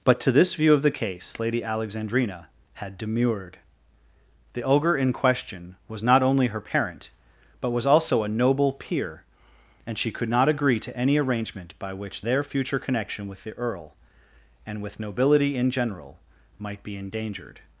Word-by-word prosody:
But 125 -1 +5
to 135 - +3
this 175 +8 +5
view 155 -2 +6
of 145 - +4
the 150 0 +4
case 95 -10 -6
Lady 115 +1 -1
Alexandrina 110 -3 -3 0.3
had 100 -2 -10
demurred. 110 -4 -2 1.0
The 120 - -5
ogre 145 +5 +4
in 130 -2 +2
question 100 -9 -1
was 110 -1 -9
not 125 +3 +6
only 130 -1 +4
her 110 -2 -6
parent, - - -3 0.5
but 125 - -1
was 120 +1 -1
also 145 -5 +5
a 105 - -4
noble 135 +5 +3
peer, 140 - -5 0.6
and 115 -1 -5
she 115 - -1
could 115 +2 -4
not 125 +4 +4
agree 145 -6 +3
to 125 +3 -9
any 135 +4 +3
arrangement 115 -10 -2
by 95 -2 -7
which 100 +1 -8
their 130 +6 +1
future 135 -1 -2
connection 110 -5 -3
with 100 -1 -13
the 110 - -9
earl, 95 -11 -6 0.7
and 105 0 -7
with 105 +1 -10
nobility 140 +7 +2
in 125 0 +2
general, 110 - -4 0.4
might 100 0 -9
be 100 -1 -9
endangered. 105 +2 -8
115 Hz, 170 wpm, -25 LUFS, 105-130 Hz, 1.0 s, view